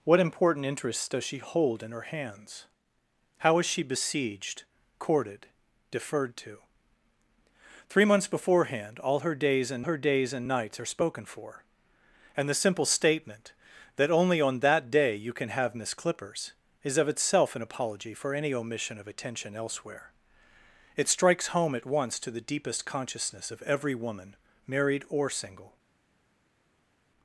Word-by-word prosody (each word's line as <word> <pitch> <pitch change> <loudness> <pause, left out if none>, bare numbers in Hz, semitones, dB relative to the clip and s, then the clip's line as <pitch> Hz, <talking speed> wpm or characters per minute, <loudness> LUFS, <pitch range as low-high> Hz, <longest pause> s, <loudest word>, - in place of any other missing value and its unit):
What 170 +3 +8
important 170 -4 +3
interests 135 -4 -2
does 130 -3 -3
she 140 - -5
hold 125 -4 0
in 110 - -11
her 115 -1 -9
hands! 120 -9 -10 0.7
How 160 +1 +6
is 175 - +1
she 170 - +1
besieged, 130 - -2 0.3
courted, 100 0 -1 0.5
deferred 135 -5 -3
to! 105 -1 -13 1.3
Three 200 +2 +6
months 205 -2 +6
beforehand, 160 - +1
all 140 +2 +1
her 170 0 -1
days 135 -3 +2
and 125 -3 -6
her 165 +4 -1
days 135 -2 +2
and 125 -2 -6
nights 125 -5 -2
are 120 - -8
spoken 120 -2 -2
for; - - -15 0.7
and 140 0 0
the 145 - +1
simple 185 -5 +3
statement, 155 -10 +2 0.5
that 140 +1 +4
only 170 0 +5
on 130 -3 +2
that 140 -3 +5
day 145 -6 +4
you 115 +4 -8
can 130 0 -5
have 120 -2 -1
Miss 110 -3 -4
Clippers, 105 -12 -5 0.3
is 140 0 -1
of 155 -2 +4
itself 190 +5 +3
an - - -6
apology 110 -1 -7
for 140 +4 -5
any 145 -1 -1
omission 115 -2 -5
of 100 +1 -15
attention 105 0 -9
elsewhere, 115 0 -9 0.8
it - - 0
strikes 180 -1 +5
home 165 -6 +1
at 120 - -6
once 135 -3 -1
to 130 - -7
the 115 0 -8
deepest 145 +5 -4
consciousness 130 -4 -5
of - - -13
every 145 -1 0
woman, 100 -5 -9 0.3
married 140 +1 +1
or 145 -3 0
single. - - -7
135 Hz, 155 wpm, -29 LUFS, 115-155 Hz, 1.3 s, What